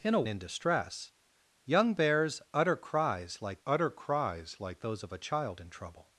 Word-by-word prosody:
In 220 +1 +3
a 205 - +3
in 105 -2 -4
distress, 90 -2 -1 0.5
young 210 - +5
bears 155 -3 +3
utter 160 +2 +4
cries 100 - -1
like 100 -3 -8
utter 150 +3 +3
cries 100 - -3
like 95 -3 -9
those 110 -3 -5
of - - -12
a 95 - -8
child 150 - -3
in 85 0 -15
trouble. 85 -2 -15
135 Hz, 175 wpm, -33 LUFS, -, 0.5 s, young